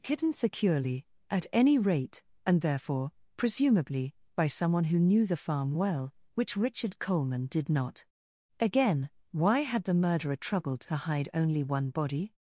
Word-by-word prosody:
Hidden 315 +3 0
securely, 150 - 0 0.2
at 190 -3 -1
any 275 +5 +7
rate, 180 - 0 0.2
and 180 -3 +4
therefore, 140 -2 -2 0.3
presumably, 195 - +2 0.2
by 165 -2 +2
someone 170 +3 +2
who 170 +2 +2
knew 200 +6 +5
the 180 -5 -1
farm 140 -2 -2
well, 160 -8 -1 0.2
which 240 -3 -1
Richard 225 -2 -1
Coleman 130 -9 -1
did 150 +3 -3
not. 135 -5 -2 0.5
Again, 205 - +2 0.2
why 195 - +3
had 255 -8 -1
the 185 - -1
murderer 170 -5 +1
troubled 140 - -3
to 155 - -5
hide 145 -1 -2
only 160 -2 +1
one 135 -1 -2
body? 155 +8 -3
165 Hz, 150 wpm, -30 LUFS, 140-200 Hz, 0.5 s, any